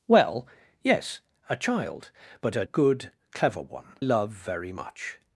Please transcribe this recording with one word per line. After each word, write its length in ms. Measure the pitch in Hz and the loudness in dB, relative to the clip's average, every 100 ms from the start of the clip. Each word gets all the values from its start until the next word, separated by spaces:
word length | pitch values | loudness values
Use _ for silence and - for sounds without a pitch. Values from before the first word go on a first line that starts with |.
| - | 8
"Well, 400 | 226 82 110 - - _ _ | 6 6 -2 -10 -20 _ _
yes, 380 | 262 233 - - _ _ - | 2 2 0 -14 _ _ -8
a 80 | |
child, 540 | 123 - 240 87 76 - _ - - | -4 -2 -2 -4 -8 -16 _ -20 -6
but 140 | 120 | -4
a 100 | 107 | -2
good 480 | 98 - 139 135 - _ _ | -2 2 2 2 -6 _ _
clever 280 | - 147 90 | -2 -2 -2
one, 380 | 69 - - - | -12 -14 -16 -6
love 320 | 131 117 104 | 0 0 0
very 420 | 104 90 87 90 | -8 -8 -6 -6
much. 460 | 92 - - - - _ | -10 -12 -12 -14 -14 _